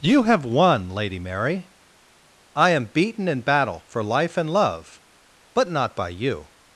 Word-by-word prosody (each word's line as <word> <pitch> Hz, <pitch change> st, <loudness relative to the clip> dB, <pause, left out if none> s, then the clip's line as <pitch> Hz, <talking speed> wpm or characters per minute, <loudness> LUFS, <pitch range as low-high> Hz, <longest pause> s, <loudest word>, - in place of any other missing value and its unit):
"You 260 Hz, -, +6 dB
have 225 Hz, -8 st, +4 dB
won, 130 Hz, -, +3 dB
Lady 95 Hz, -1 st, -5 dB
Mary. 115 Hz, -, -4 dB, 0.9 s
I 180 Hz, -, +6 dB
am 150 Hz, -7 st, +1 dB
beaten 185 Hz, -, -1 dB
in 145 Hz, -7 st, -1 dB
battle 140 Hz, +2 st, +1 dB
for 115 Hz, -, -5 dB
life 165 Hz, +10 st, -1 dB
and 170 Hz, -3 st, -1 dB
love; 165 Hz, -, -1 dB, 0.5 s
but -, -, +2 dB
not -, -, -2 dB
by 100 Hz, -3 st, -5 dB
you. 110 Hz, +11 st, -5 dB
140 Hz, 160 wpm, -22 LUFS, -, 0.9 s, You